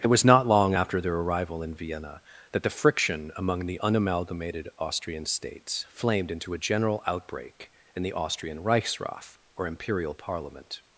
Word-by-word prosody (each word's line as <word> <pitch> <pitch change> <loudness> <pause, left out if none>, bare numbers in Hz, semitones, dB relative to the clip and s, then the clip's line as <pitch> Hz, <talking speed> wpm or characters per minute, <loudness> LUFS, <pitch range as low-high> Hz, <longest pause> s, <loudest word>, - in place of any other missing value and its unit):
It - - +5
was 120 +1 +7
not 125 0 +10
long 100 -3 +6
after 95 0 +1
their 85 -2 -1
arrival 85 -1 -2
in 80 0 -7
Vienna 80 -2 -9 0.3
that - - -1
the - - +2
friction 75 0 +2
among 90 -1 -2
the 90 -1 -6
unamalgamated 90 -6 -1
Austrian 80 -2 -4
states - - -3
flamed 105 -7 -1
into 85 +2 -6
a 85 - -5
general 105 0 +1
outbreak 90 +1 -6 0.3
in 90 - -3
the 95 - -3
Austrian 80 0 -4
Reichsrath, 115 -1 -1 0.2
or 95 - -3
Imperial 80 0 -4
Parliament. - - -9
90 Hz, 160 wpm, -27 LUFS, 85-105 Hz, 0.3 s, not